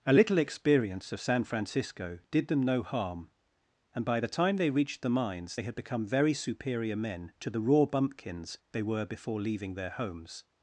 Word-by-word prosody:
A 135 - +4
little 200 +2 +8
experience 135 - +2
of - - -6
San 125 -1 +2
Francisco 105 -5 -4
did 155 +1 +2
them 145 -5 +2
no 130 -1 +2
harm, 90 -11 -5 0.6
and 120 - -3
by 120 -1 +1
the 115 0 -1
time 180 +4 +2
they 180 -5 +3
reached 145 +1 0
the 130 - -1
mines 95 -9 -1
they - - -4
had 120 - -8
become 120 -3 -4
very 140 +8 +3
superior 115 -4 -3
men 100 -6 -5
to - - -6
the 115 - -2
raw 145 +6 +6
bumpkins 135 - -3
they 110 - -2
were 110 0 -2
before 115 -1 -6
leaving 100 -2 -4
their 95 -1 -6
homes. 85 -10 -8
115 Hz, 190 wpm, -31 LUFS, 100-135 Hz, 0.6 s, little